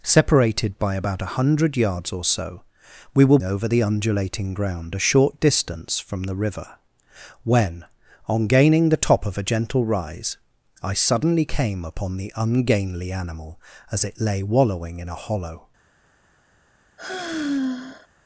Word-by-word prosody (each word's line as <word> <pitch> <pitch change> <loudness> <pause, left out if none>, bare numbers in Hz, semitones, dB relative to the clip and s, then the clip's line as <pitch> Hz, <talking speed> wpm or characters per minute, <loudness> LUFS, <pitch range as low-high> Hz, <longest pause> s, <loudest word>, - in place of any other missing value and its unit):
Separated 115 -9 +4
by 100 -2 -1
about 95 0 -4
a 95 - -6
hundred 150 +2 +2
yards 95 -7 -1
or 90 -1 -7
so, 85 - -1 0.5
we 135 - +7
were 140 +1 +8
over 100 +4 -3
the 120 +1 +3
undulating 105 -2 -2
ground 90 -4 -5
a 95 - -5
short 140 +6 +4
distance 85 - +1
from 100 -2 -8
the 95 0 -5
river, 105 0 -6 0.7
when, 100 -8 +1 0.4
on 110 0 0
gaining 155 +7 +6
the 155 0 +1
top - - +3
of 100 - -5
a 100 - -4
gentle 115 +4 0
rise, 95 -9 -4 0.4
I 95 - -4
suddenly 155 - +3
came 110 - -3
upon 95 +3 -7
the 100 +2 -9
ungainly 100 -6 0
animal 85 -3 -9 0.3
as 105 -1 0
it 100 - -10
lay 105 -3 -1
wallowing 95 -6 0
in 85 0 -11
a 85 - -8
hollow. 85 -5 -8
105 Hz, 140 wpm, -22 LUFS, 95-120 Hz, 0.7 s, were